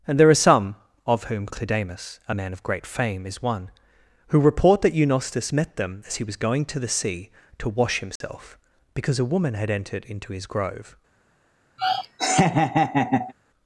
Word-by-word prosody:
And 145 -1 0
there 155 0 +11
are 155 0 +6
some 105 - +6 0.3
(of 120 -1 +1
whom 110 -4 -5
Clidamus, 105 -3 -5
a - - -2
man 95 -3 -5
of 95 - -14
great - - -4
fame, 100 -7 -4
is 95 +4 -10
one) 110 -6 -3 0.6
who 150 - +5
report 175 +7 +6
that 180 - +4
Eunostus 130 -6 0
met 150 +3 -1
them 95 +2 -6
as - - -5
he 120 - -5
was 105 -2 -8
going 120 +8 -1
to 140 0 -6
the 120 - -5
sea 95 0 -2 0.3
to - - -4
wash 120 +2 0
himself 95 -1 -12 0.4
because 140 -4 -2
a 125 -1 -1
woman 175 -8 0
had 110 +1 -4
entered 100 -1 -5
into 105 -4 -12
his 95 0 -9
grove. - - -6
115 Hz, 165 wpm, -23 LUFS, 100-140 Hz, 0.6 s, there